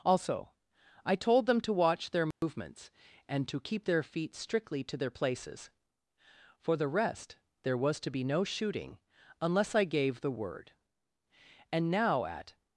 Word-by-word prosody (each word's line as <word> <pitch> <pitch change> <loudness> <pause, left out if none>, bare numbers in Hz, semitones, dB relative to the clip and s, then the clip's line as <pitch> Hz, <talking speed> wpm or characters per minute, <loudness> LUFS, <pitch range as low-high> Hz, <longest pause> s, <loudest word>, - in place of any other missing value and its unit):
Also, 185 0 +2 0.5
I 190 - +4
told 235 +6 +5
them 245 -2 +5
to 220 0 0
watch 170 -3 +3
their 170 -2 +2
movements, 160 -1 -6 0.4
and 140 -1 -1
to 140 +3 -4
keep 215 +9 -5
their 165 -4 +3
feet 160 +3 -6
strictly 210 -12 -2
to 150 - -6
their 135 -3 -2
places. 125 +2 -4 0.9
For 165 0 +1
the 155 -2 0
rest, - - -1 0.3
there 130 -1 +1
was 145 +4 +1
to - - -4
be 130 -1 -3
no 150 +8 +2
shooting, 205 +1 -4 0.4
unless 195 +7 +2
I 210 - +7
gave 135 -7 0
the 145 - 0
word. 110 -3 -8 1.0
"And 165 +1 +2
now 215 +5 +3
at - - -10
165 Hz, 160 wpm, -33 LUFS, 140-195 Hz, 1.0 s, I